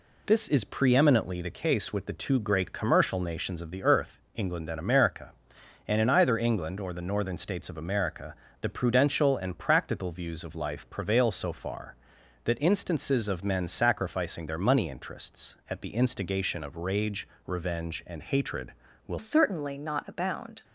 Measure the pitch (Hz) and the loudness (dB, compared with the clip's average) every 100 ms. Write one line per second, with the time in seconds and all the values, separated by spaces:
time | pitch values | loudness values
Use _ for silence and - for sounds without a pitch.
0 | _ _ - 214 - 139 - - 131 127 | _ _ 2 2 4 2 2 2 4 6
1 | 156 120 - 90 85 - 165 120 - 101 | 8 6 2 -4 -4 -4 0 2 0 -2
2 | - 85 - 135 101 95 90 - 110 170 | -4 -6 0 0 2 0 0 -2 2 2
3 | - 92 87 80 - 85 85 92 120 117 | 2 0 -2 -4 -4 -4 -6 -2 2 2
4 | 69 - _ - 95 87 80 78 90 135 | 0 -14 _ -4 -2 -2 -4 -4 2 4
5 | 107 - - - _ - - - - 107 | 4 0 -16 -18 _ -20 -20 -16 -2 2
6 | 113 156 156 117 117 107 80 98 92 87 | 4 4 4 4 2 2 0 -4 -4 -4
7 | 87 101 92 90 - 90 - 78 82 101 | -2 0 0 -4 -4 -6 -4 -6 -2 0
8 | 85 - 76 - - _ 107 - 123 120 | -2 -4 -12 -14 -20 _ -6 0 4 6
9 | 143 - 143 123 92 87 - 160 - 113 | 4 4 2 2 -2 -4 2 2 2 -4
10 | 90 85 85 80 82 80 76 73 - - | -4 -4 -6 -6 -6 -4 -4 -6 -8 -6
11 | 90 117 120 - 90 82 76 58 - - | 0 2 2 0 -2 -4 -8 -8 -12 -18
12 | _ - - _ - 120 160 202 - 165 | _ -20 -20 _ -2 2 2 2 0 0
13 | - 131 104 90 101 95 87 - 120 113 | 2 2 0 -2 0 0 2 2 2 2
14 | 90 92 87 - 80 80 101 135 82 67 | -2 -2 -2 -4 -4 0 2 2 0 -6
15 | - - - - - - - 95 98 113 | -12 -10 -8 -6 -8 -8 -12 -10 -6 0
16 | 127 - 90 95 92 82 73 80 90 101 | 0 0 -2 -2 -2 -4 -8 -6 -2 0
17 | 107 101 - - - 90 87 85 82 - | -2 -4 -10 -16 -6 -4 -2 -4 -4 -6
18 | - 82 - 139 135 67 65 - - _ | -8 -12 -2 -2 -2 -8 -10 -16 -20 _
19 | - 85 - 302 - 175 143 139 151 151 | -8 -6 0 2 2 0 -6 -8 -6 -6
20 | - - 185 104 - - _ | -6 -6 -4 -4 -10 -16 _